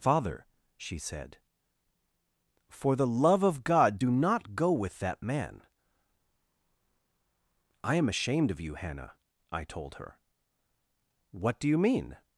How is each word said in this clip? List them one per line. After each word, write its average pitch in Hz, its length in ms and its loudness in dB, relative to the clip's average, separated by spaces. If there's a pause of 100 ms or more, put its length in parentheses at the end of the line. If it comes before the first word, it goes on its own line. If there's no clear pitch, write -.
Father,' 135 380 0 (300)
she - 200 -10
said,' 71 400 -10 (1300)
for 135 260 0
the 135 100 2
love 151 380 4
of 160 200 2
God 127 360 4
do 123 120 2
not 143 460 0
go 165 160 2
with 104 300 -2
that 95 200 -4
man.'' 101 420 -6 (2250)
I 127 120 0
am 165 120 2
ashamed 131 420 0
of 85 120 -4
you, 78 140 -8
Hannah,' 69 400 -10 (360)
I 80 140 -6
told 76 300 -12
her.' - 240 -16 (1120)
What 104 260 -2
do 147 80 -2
you 151 100 2
mean 220 400 0 (200)